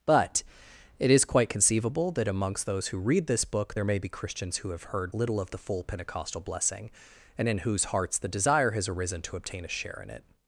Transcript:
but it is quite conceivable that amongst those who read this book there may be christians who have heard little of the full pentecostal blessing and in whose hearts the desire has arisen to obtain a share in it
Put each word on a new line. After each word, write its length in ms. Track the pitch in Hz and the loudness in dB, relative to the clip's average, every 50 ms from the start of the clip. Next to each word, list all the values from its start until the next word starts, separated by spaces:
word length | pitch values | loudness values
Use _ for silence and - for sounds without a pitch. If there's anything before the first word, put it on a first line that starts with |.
| _ | _
but 380 | - 156 131 90 - - - - - - - - - - - - - - - | 6 4 4 4 2 -2 -6 -6 -6 -20 -20 -20 -20 -20 -20 -20 -20 -4 0
it 120 | 139 127 | 6 8
is 140 | 135 135 - | 8 8 6
quite 240 | - - 131 117 - | 6 4 4 4 4
conceivable 600 | - 110 - - 110 110 113 117 139 160 170 185 | 2 2 4 4 4 4 2 0 0 0 -2 0
that 160 | 170 123 110 | 0 0 0
amongst 380 | 104 95 95 98 95 98 - - | 0 0 0 0 0 -2 -4 -4
those 220 | - 98 95 - | -2 -2 -2 -2
who 100 | - - | -4 -4
read 300 | 95 92 113 156 196 170 | -2 2 4 4 4 4
this 180 | - 123 110 - | 2 0 0 0
book 300 | - - 104 104 - | 0 0 -2 -2 0
there 120 | - 110 104 | -2 -2 0
may 140 | 101 104 98 | 2 0 0
be 100 | 98 95 | -2 -4
christians 500 | - - - 95 - - 98 90 - - | -6 -8 -8 -8 -6 -6 -6 -6 -6 -6
who 120 | - 98 | -4 -6
have 140 | 87 85 - | -6 -6 -8
heard 280 | - - 98 92 92 - | -6 -4 -4 -4 -2 -2
little 260 | 110 120 120 110 101 | -2 0 0 0 -2
of 100 | 92 - | -2 -4
the 80 | - - | -8 -10
full 260 | - - 101 90 87 | -4 -4 -4 -4 -2
pentecostal 560 | - - 87 87 - - 87 80 - - 90 | -6 -6 -6 -6 -6 -6 -6 -6 -6 -8 -8
blessing 500 | 92 - 85 85 - - 95 104 107 113 - - - - - - - - _ - | -6 -6 -4 -2 -2 -2 -2 -4 -12 -14 -16 -20 -20 -20 -20 -20 -20 -14 _ 0
and 100 | 117 117 | 0 2
in 120 | 107 95 | 2 0
whose 260 | - 117 104 98 - | 0 0 0 0 0
hearts 320 | - - 98 92 - - - | 0 0 0 0 0 -2 -4
the 100 | - 95 | -4 -4
desire 440 | 92 101 98 143 147 156 135 117 | -2 0 2 2 4 4 2 2
has 160 | 107 110 92 - | 0 0 -2 -2
arisen 340 | 90 90 90 87 92 82 | -2 -2 -4 -4 -4 -6
to 140 | - - - | -8 -8 -10
obtain 280 | 90 - - - 90 87 | -10 -8 -8 -10 -10 -8
a 60 | - | -6
share 300 | - - - - - - | -8 -8 -6 -8 -10 -12
in 80 | - 104 | -12 -12
it 140 | 110 - _ _ _ _ _ | -14 -14 _ _ _ _ _